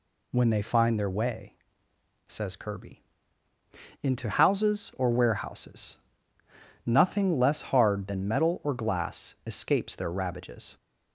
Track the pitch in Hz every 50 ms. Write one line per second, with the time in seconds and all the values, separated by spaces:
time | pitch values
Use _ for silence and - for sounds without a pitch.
0 | _ _ _ _ _ _ - 123 123 117 113 107 98 - - 117 117 117 113 107
1 | 104 98 92 101 113 127 - - 107 107 _ _ _ _ _ _ _ _ _ _
2 | _ _ _ _ _ - - - 107 95 - - - 107 104 98 - - - _
3 | _ _ _ _ _ _ _ _ _ _ _ _ _ _ - - - - - _
4 | - 135 127 - - 107 101 - 151 185 202 190 214 208 208 208 - - - -
5 | 131 123 120 123 123 117 104 95 - - - - - - - - - - - _
6 | _ _ _ _ _ _ _ _ _ _ - - - - - _ _ 127 117 131
7 | 175 - - 208 196 190 170 131 123 139 151 - - - - 131 117 104 101 98
8 | 98 101 101 95 95 101 110 135 160 165 180 - - 147 131 120 110 110 95 87
9 | 85 - - - - - - _ _ 117 107 - - - 143 127 - - - -
10 | 92 85 85 95 92 90 90 90 87 - - 107 - - - _ _ _ _ _
11 | _ _